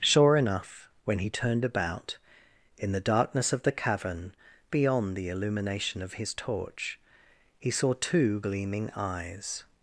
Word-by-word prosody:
Sure 150 -1 +9
enough, 105 -10 0 0.2
when 105 -2 +1
he 100 +3 -2
turned 120 +2 0
about, 110 -10 -2 0.6
in 105 -2 -3
the 95 - 0
darkness 120 +6 +3
of 130 - -1
the 140 - +4
cavern 95 -7 -3 0.4
beyond 130 - +2
the 95 -2 -4
illumination 100 +1 -2
of 95 +1 -9
his 110 -2 -4
torch - - -5 0.6
he 125 - -2
saw 135 0 +3
two 125 -6 +2
gleaming 100 +1 -3
eyes. 95 -1 -5
105 Hz, 140 wpm, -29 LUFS, 95-125 Hz, 0.6 s, Sure